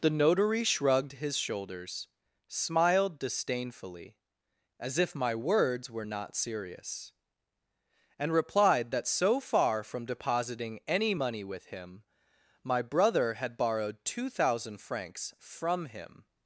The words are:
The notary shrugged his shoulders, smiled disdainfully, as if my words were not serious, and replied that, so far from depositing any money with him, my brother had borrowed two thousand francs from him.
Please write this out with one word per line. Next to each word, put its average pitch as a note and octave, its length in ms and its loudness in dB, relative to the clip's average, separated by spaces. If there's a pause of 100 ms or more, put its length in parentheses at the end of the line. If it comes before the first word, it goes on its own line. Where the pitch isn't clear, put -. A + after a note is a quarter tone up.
The D#3 80 4
notary F3 540 4
shrugged C#3 500 2
his C#3 240 -4
shoulders, F#2+ 680 -6 (400)
smiled F3 720 2
disdainfully, A#2+ 960 -6 (640)
as B2+ 180 -4
if F3 160 2
my B2 220 0
words B2+ 560 2
were A2 160 -6
not G#2 320 -6
serious, - 760 -8 (1040)
and D3+ 140 -2
replied D#3+ 600 4
that, B2 180 -2
so A3+ 320 2
far B2 420 2
from A#2+ 220 -8
depositing A#2+ 840 -2
any G3+ 280 0
money B2 300 -2
with F#2+ 240 -8
him, F#2 360 -12 (600)
my B2 200 0
brother C#3+ 520 2
had A#2+ 220 -6
borrowed A2 480 0
two B3+ 240 -4
thousand A#2+ 520 0
francs F#2+ 580 -8
from E3+ 480 -4
him. G2+ 380 -14 (200)